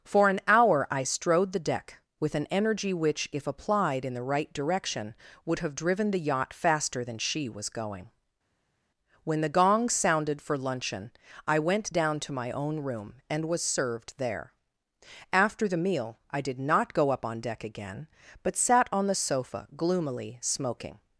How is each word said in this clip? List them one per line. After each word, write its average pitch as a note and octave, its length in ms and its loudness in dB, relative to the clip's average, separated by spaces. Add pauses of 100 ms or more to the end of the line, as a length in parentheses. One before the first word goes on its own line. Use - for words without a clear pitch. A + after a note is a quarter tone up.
For G3+ 260 4
an F#3+ 180 0
hour G#3 420 6
I C3+ 140 -2
strode F3 500 2
the F#3+ 60 -2
deck - 420 -4 (180)
with D3+ 160 -2
an D3 120 -2
energy G3+ 460 0
which, D#3+ 380 0
if C#3+ 160 -6
applied D3 560 0
in C3 100 -6
the B2 100 -6
right C#3+ 280 -2
direction, C#3 640 -4 (300)
would E3 140 0
have D#3 160 -6
driven F#3 360 0
the F#3+ 80 0
yacht C#3+ 340 -2
faster D3+ 520 0
than A#2 120 -10
she D3 300 -4
was G#2 220 -8
going. G#2 400 -8 (1160)
When D#3 160 0
the D#3 80 0
gong G3 400 4
sounded D3+ 520 2
for D3 160 -2
luncheon B2+ 540 -6 (360)
I D#3 120 4
went F3+ 360 0
down D#3 280 2
to D3 120 -8
my B2 180 -4
own D3+ 300 -4
room A#2+ 360 -6 (120)
and D#3 200 -2
was E3+ 140 -2
served A#2+ 540 -2
there. A2 360 -4 (800)
After G#3+ 340 4
the F3+ 100 0
meal D#3+ 420 -2 (120)
I C#3+ 100 -2
did C3 180 -4
not D#3+ 360 2
go D3 160 4
up B2+ 140 -2
on A2+ 160 -6
deck A#2 240 -6
again, G#2+ 440 -10 (340)
but - 140 -2
sat B3 360 4
on G3 140 0
the G3 80 2
sofa - 520 -2 (100)
gloomily C3+ 640 -2
smoking. - 600 -4 (180)